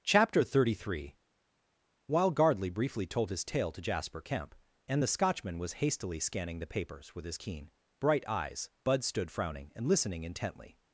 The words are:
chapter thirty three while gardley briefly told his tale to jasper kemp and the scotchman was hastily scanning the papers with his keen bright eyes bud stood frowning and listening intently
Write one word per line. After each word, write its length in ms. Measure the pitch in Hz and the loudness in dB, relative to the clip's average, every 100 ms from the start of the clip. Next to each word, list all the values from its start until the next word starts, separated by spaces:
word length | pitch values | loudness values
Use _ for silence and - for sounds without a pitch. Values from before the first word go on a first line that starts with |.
chapter 400 | - 202 220 170 | 6 6 6 4
thirty 400 | 123 135 117 101 | 4 4 4 2
three 320 | - 82 71 - _ _ _ _ _ _ _ _ - | -2 -4 -6 -14 _ _ _ _ _ _ _ _ -2
while 240 | 151 190 | 2 4
gardley 400 | 147 160 107 95 | 6 6 6 0
briefly 340 | 90 135 113 | 0 -2 -2
told 240 | 92 120 101 | -2 0 0
his 160 | 95 | -2
tale 260 | - 147 90 | -2 -2 -2
to 100 | 85 | -4
jasper 380 | 87 85 - 80 | -2 -2 -2 -10
kemp 360 | - 131 73 - _ _ - | -4 -4 -4 -14 _ _ -2
and 160 | 139 | 0
the 60 | 135 | 2
scotchman 500 | - 190 180 101 85 | 2 2 2 -4 -4
was 260 | 87 - | -6 -2
hastily 360 | 147 - 95 80 | -2 -2 -4 -4
scanning 400 | - - 87 82 | -4 -4 -6 -6
the 60 | 80 | -4
papers 480 | 104 85 71 - | -4 -6 -10 -12
with 120 | 87 82 | -10 -8
his 120 | - | -8
keen 360 | - 78 73 _ _ _ | -8 -8 -12 _ _ _
bright 240 | 143 151 - | 2 2 0
eyes 420 | 104 73 - - _ | -4 -4 -8 -14 _
bud 220 | - 135 | 0 0
stood 260 | - 110 87 | 0 -2 -4
frowning 400 | - 87 71 71 | -2 -4 -4 -12
and 140 | - 123 | -6 0
listening 380 | 190 107 85 | 2 0 -4
intently 540 | 82 87 101 - 53 _ _ | -6 -6 -6 -6 -20 _ _